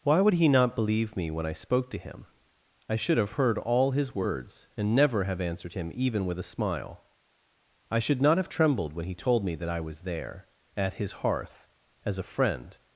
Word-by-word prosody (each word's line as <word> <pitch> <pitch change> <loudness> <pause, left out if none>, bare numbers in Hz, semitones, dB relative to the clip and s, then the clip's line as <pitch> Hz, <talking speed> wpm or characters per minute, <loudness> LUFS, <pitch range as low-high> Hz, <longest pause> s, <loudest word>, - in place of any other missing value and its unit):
Why 150 +4 +5
would 205 +1 +6
he 170 -3 +5
not 125 -3 +5
believe 110 0 0
me 85 -4 -2
when 80 +1 -3
I 80 - -3
spoke 125 +10 -1
to - - -5
him? - - -13 0.6
I 110 - +1
should 110 - +2
have 105 -2 0
heard 125 -6 +2
all 125 +3 +3
his 135 0 -1
words 65 -10 -4
and 105 +2 0
never 125 -8 +4
have 95 -1 -3
answered 85 -1 -5
him 85 -2 -5
even 120 -6 0
with 90 0 -3
a 90 - -6
smile. - - -4 0.9
I 115 - +3
should 125 +4 +1
not 150 +4 +6
have 190 - -1
trembled 130 - +2
when 85 +1 -5
he 95 - -5
told 115 +3 +1
me 90 - -1
that 85 +1 -5
I 85 0 -2
was 80 -1 -8
there, 85 -4 -7 0.3
at 95 -1 -1
his 100 -1 -4
hearth, - - -2 0.4
as 100 -2 -2
a 95 - -3
friend. - - -1
105 Hz, 215 wpm, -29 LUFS, 85-130 Hz, 0.9 s, would